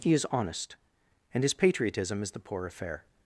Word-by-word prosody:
He 165 - +6
is 150 - +5
honest, 100 -9 -2 0.6
and 120 - +1
his 140 +1 +5
patriotism 105 - +2
is 100 - -4
the - - -10
poor 90 - -6
affair. 85 -2 -8
105 Hz, 185 wpm, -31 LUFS, 95-145 Hz, 0.6 s, He